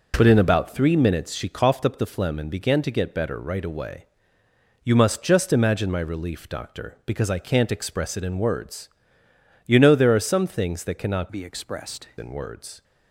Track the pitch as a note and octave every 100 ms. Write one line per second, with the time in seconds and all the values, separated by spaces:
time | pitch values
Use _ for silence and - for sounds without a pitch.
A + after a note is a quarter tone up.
0 | _ - A#2 A2 F2+ E2 - - C#3+ E3
1 | A#2 F2 D#2 - G2 - B2+ C#3 B2+ -
2 | G#2+ - F2+ D2+ D#2 F#2 B2+ C#3+ C#3+ A#2
3 | E2+ F2+ D2+ A#1+ C2 F#2+ E2+ D2+ A#1+ G1+
4 | _ _ _ _ _ _ _ _ - A#2
5 | A2 - - F3+ - C3 A2+ G#2+ G2+ F2+
6 | D#2+ E2 E2+ D#2 - A#1 A#1 - - -
7 | - A2 G#2 F2+ - C3 A#2 G#2 - -
8 | D#2+ G2+ F2+ F#2 A2+ D2 - - - _
9 | _ _ _ _ _ _ - A#2+ C#3+ C#3+
10 | B2 A2 - F#3+ F#3 - F2+ E2+ - F2
11 | G#2+ G2 E2+ G#2 F2 - - G2 - -
12 | - - A#1 C#2+ A#1+ A1+ - - _ _
13 | _